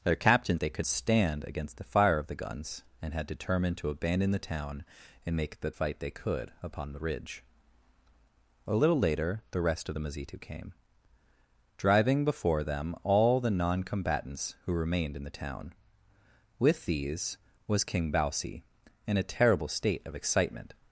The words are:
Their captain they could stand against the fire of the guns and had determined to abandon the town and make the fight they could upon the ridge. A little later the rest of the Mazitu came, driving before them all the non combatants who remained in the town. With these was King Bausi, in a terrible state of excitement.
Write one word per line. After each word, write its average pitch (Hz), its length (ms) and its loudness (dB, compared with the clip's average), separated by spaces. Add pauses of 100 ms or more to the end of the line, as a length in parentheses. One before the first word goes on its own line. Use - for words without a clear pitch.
Their 87 120 4
captain 113 460 4
they 78 80 0
could - 180 -4
stand 90 600 0
against - 320 -8
the - 80 -10
fire 98 340 4
of 73 80 -6
the - 80 -6
guns - 480 -10 (180)
and 78 120 -6
had 78 120 -4
determined 90 520 0
to - 120 -2
abandon 90 420 0
the 98 80 0
town 73 440 -6 (420)
and 85 100 -2
make 76 240 -2
the 78 120 -4
fight 76 300 -4
they 73 100 -4
could 69 420 -4 (100)
upon 73 300 -8
the 71 80 -12
ridge. - 440 -6 (1200)
A 104 80 -2
little 151 240 4
later 85 440 0 (100)
the 90 100 0
rest 82 260 0
of 78 80 -6
the 78 60 -4
Mazitu 73 380 -8
came, - 360 -12 (1000)
driving 110 480 4
before 82 400 2
them 73 400 -2
all 113 380 4
the 120 80 0
non 90 340 0
combatants 73 720 -4 (100)
who 92 60 -2
remained 82 440 0
in 69 80 -8
the 71 60 -8
town. 71 440 -10 (840)
With 143 260 4
these 76 520 -4 (300)
was 107 160 2
King 82 280 -2
Bausi, 73 500 0 (440)
in 104 120 0
a 92 60 2
terrible 98 440 4
state - 380 -2
of 73 100 -8
excitement. - 580 -2 (180)